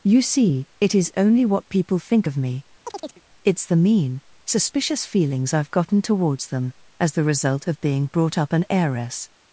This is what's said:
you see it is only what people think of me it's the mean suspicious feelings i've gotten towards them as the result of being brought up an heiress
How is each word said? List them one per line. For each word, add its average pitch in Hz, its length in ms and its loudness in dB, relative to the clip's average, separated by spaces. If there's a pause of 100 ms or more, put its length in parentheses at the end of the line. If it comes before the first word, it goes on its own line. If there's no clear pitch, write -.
you 233 200 4
see 165 440 0 (120)
it 208 160 2
is 185 200 2
only 220 300 4
what 196 240 -2
people 185 300 0
think 220 280 0
of 143 120 -2
me 131 280 -4 (800)
it's 180 220 0
the 175 100 0
mean 165 460 2 (240)
suspicious - 580 -4
feelings 139 480 -2
i've 151 200 -2
gotten 190 280 0
towards 180 480 -2
them 127 260 -4 (260)
as 170 140 0
the 160 100 0
result 139 420 -2
of 165 140 -4
being 139 260 0
brought 165 320 -2
up 147 140 -2
an 175 180 0
heiress 131 600 -4 (240)